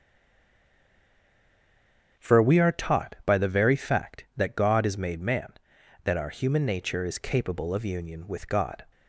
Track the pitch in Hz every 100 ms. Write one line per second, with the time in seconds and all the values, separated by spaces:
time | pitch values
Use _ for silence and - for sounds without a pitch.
0 | _ _ _ _ _ _ _ _ _ _
1 | _ _ _ _ _ _ _ _ _ _
2 | _ _ - 117 113 170 170 - - 139
3 | - - - 101 98 98 113 139 - 113
4 | - - - - 95 - 104 110 107 98
5 | 90 82 95 123 - - _ _ - -
6 | - 87 76 - 131 151 135 92 - 90
7 | 90 - - 131 104 87 82 98 110 90
8 | 82 80 90 90 - 104 90 - - _